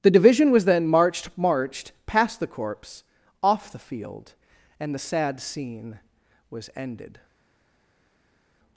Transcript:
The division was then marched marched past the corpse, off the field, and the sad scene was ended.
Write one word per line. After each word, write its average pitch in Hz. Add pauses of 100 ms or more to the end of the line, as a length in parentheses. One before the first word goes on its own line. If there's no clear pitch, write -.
The 196
division 240
was 226
then 170
marched 165
marched 151 (160)
past 220
the 156
corpse, - (400)
off 208
the -
field, 104 (460)
and 147
the 135
sad 139
scene 113 (500)
was 113
ended. 131 (1600)